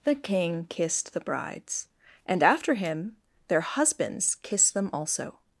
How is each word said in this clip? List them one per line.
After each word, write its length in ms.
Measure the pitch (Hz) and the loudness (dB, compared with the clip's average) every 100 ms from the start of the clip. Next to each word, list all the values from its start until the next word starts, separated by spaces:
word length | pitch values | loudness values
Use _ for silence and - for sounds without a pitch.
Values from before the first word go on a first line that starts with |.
The 120 | - | 0
King 500 | 285 - 196 170 170 165 | 0 0 0 0 -2 -6
kissed 460 | - 165 - - | -4 -2 -2 -4
the 60 | 165 | -8
brides, 680 | - 135 - - - - - _ - - | -4 -6 -6 -12 -8 -10 -10 _ -20 -16
and 160 | - 185 | -4 4
after 320 | 156 302 - | 6 6 2
him 440 | 233 175 156 202 - _ _ - | 0 0 -4 -6 -12 _ _ 0
their 120 | 160 | 0
husbands 720 | 160 269 302 - 113 - - | 2 2 2 2 -4 0 -2
kissed 380 | - - 202 - | -2 -4 2 2
them 160 | 196 196 | 2 -4
also. 500 | 143 151 - 123 - _ _ | -4 -4 -4 -6 -12 _ _